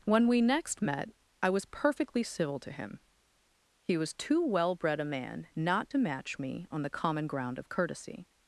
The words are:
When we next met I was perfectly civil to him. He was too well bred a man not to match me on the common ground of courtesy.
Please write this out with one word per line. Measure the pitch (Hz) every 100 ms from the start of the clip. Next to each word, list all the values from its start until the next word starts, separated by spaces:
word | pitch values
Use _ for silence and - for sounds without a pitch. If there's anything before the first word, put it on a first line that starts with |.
When | - 220 240
we | 240
next | 233 285 - -
met | - 143 220 _ _ _
I | 185
was | 196
perfectly | - - 294 285 302 240
civil | 226 - 151 139
to | -
him. | - 104 - _ _ _ _ _ _ _ _
He | - 165
was | 156
too | - - 320
well | 330 185 170
bred | 185 160 151
a |
man | 147 135 113 117 160
not | - 165 190 -
to | 277
match | 208 135 - -
me | 139 - 175
on | 156
the | 143
common | - 170 151 151
ground | 139 123 127
of | -
courtesy. | - 170 143 - - - _